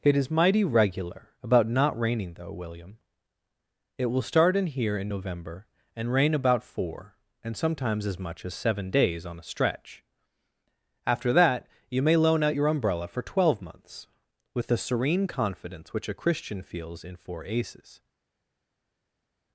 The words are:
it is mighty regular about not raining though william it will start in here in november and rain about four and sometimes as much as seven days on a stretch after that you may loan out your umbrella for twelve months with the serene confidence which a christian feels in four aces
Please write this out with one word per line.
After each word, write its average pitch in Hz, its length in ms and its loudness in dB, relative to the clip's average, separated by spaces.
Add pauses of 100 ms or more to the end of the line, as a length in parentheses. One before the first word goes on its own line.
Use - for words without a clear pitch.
it 143 140 6
is 135 140 0
mighty 185 320 4
regular 101 640 0 (140)
about 117 240 4
not 131 300 2
raining 113 360 -2
though 87 200 -10
william 85 460 -10 (960)
it 127 80 0
will 123 160 2
start 175 340 4
in 196 120 0
here 113 300 -2
in 101 120 -4
november 92 580 -6 (300)
and 117 160 -4
rain 147 240 2
about 127 260 2
four - 540 -8 (260)
and 117 140 -6
sometimes 120 500 0
as 95 100 -2
much 85 300 -8
as 90 80 -6
seven 98 380 -2
days 87 340 2
on 85 140 -10
a - 80 -18
stretch - 560 -6 (1000)
after 123 280 0
that 143 340 4 (240)
you 127 100 0
may 156 160 4
loan 160 280 4
out 151 100 2
your 147 140 0
umbrella 104 420 0
for - 140 -6
twelve 170 400 2
months - 440 -16 (460)
with 123 140 -2
the 120 100 2
serene 143 500 0
confidence 95 680 -6
which 107 160 -4
a 101 100 -8
christian 107 400 -2
feels 85 420 -8
in 90 140 -12
four 85 300 -10
aces - 560 -6 (1500)